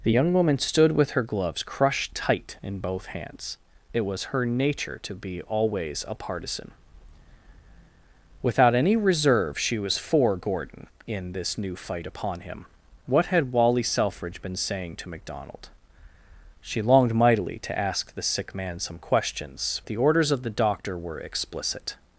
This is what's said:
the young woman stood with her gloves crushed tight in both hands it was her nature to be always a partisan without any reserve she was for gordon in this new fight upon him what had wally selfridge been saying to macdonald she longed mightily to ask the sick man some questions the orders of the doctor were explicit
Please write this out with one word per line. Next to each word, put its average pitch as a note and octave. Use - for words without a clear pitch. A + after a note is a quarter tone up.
the -
young C3+
woman E3+
stood D#3
with D3
her B2
gloves F#2+
crushed -
tight -
in G2
both F#2
hands -
it A2+
was F#2+
her B2+
nature B2
to -
be F#2
always G#2
a -
partisan -
without A#2+
any D#3
reserve D3
she -
was G2
for A#2+
gordon F2+
in F#2
this F#2
new F#2+
fight F2
upon G2
him -
what D3
had D3+
wally A#2+
selfridge -
been F#2
saying F#2
to -
macdonald D2
she -
longed A#2+
mightily G#2+
to -
ask -
the -
sick -
man F#2
some E2+
questions -
the G#2+
orders D3
of B2+
the A#2
doctor G#2
were E2+
explicit -